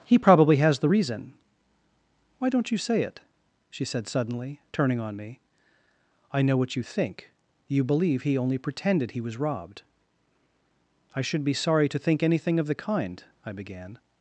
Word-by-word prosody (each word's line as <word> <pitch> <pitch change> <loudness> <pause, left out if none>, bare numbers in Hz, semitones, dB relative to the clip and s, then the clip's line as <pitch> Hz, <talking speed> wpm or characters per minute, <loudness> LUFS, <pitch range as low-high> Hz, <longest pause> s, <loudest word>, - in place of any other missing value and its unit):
"He 245 - +7
probably 160 -8 +8
has 150 -2 +4
the 150 - +2
reason." 200 +5 0 1.0
"Why 255 -1 0
don't 250 -2 -1
you 225 - +1
say 225 +1 0
it?" - - -10 0.5
she - - -6
said 115 -4 -5
suddenly, 125 +3 -5
turning 130 -5 0
on 110 -2 -7
me. 110 +5 -14 0.9
"I 140 - +1
know 135 -1 +3
what 130 0 -1
you 125 - -3
think. - - -6 0.4
You 140 -1 +1
believe 145 0 +1
he 140 -1 0
only 130 +1 -1
pretended 145 - -2
he 120 - -6
was 115 -1 -8
robbed!" 140 - -5 1.3
"I 135 - -2
should 145 +4 -2
be 140 0 0
sorry 155 0 +2
to 145 - -4
think 155 0 0
anything 165 +1 +2
of 160 - -2
the 150 - -1
kind," 100 - -5 0.2
I 110 - -8
began. 100 +1 -14
140 Hz, 175 wpm, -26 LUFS, 125-160 Hz, 1.3 s, probably